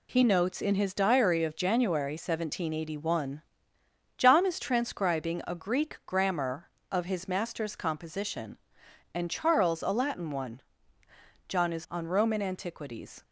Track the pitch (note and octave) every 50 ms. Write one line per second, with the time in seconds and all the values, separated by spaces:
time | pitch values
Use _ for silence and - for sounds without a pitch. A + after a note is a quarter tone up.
0 | _ - - B3+ B3+ A#3 G3 F3+ F3 F3+ - - B3 G3+ G3 F#3 G#3 F#3+ - -
1 | G3 G#3 B3 C4+ A#3 F#3 E3+ E3 D#3+ D#3 D3+ - F3+ F3+ G#3+ B3 B3+ G3+ E3 D3
2 | C#3 C#3 D3+ E3 - - E3 D#3+ E3+ D3 - - F3 D#3+ D#3+ D#3 D#3+ D#3+ D#3 D3
3 | D3+ D#3+ E3+ E3 C#3+ C3+ C#3 D3+ _ _ _ _ _ _ _ _ _ _ _ _
4 | _ _ _ - - B3+ C4+ E4+ F#4+ F#4+ D#4+ - - - C4 A#3 A#3+ - - -
5 | G3+ F3+ E3+ D#3+ - E3 E3+ F3 - - F3 E3+ - G3 A#3 C#4+ D4+ D4+ - -
6 | _ - F#3 F#3 F#3+ G3 F#3 D#3+ C3+ B2+ C3 D#3 - _ _ _ _ _ - F3+
7 | E3+ F3+ F#3+ E3+ - - F#3 F#3+ A3 - - - A3 G3+ - - - E3+ D3+ D3+
8 | - D#3+ - F#3+ G#3 - - C3 A2 G#2 - _ _ _ _ - - - - -
9 | _ _ - F3 F3 E3+ - - - D#4+ E4 C4 F#3+ E3+ E3 - - - G3+ A3+
10 | C4 D4 - - F3 D#3 C#3+ C#3 C3 A#2+ A#2+ C3+ _ _ _ _ _ _ _ _
11 | _ _ - - - - _ _ _ - - F3+ F3 E3+ E3 E3 E3 _ F3+ F3
12 | E3 E3 F3+ G3 A3+ A3+ G#3+ G#3 G3+ F#3+ F#3 - - F3 - - D3 C3 A#2+ G#2+
13 | F2 A#2 - - _ _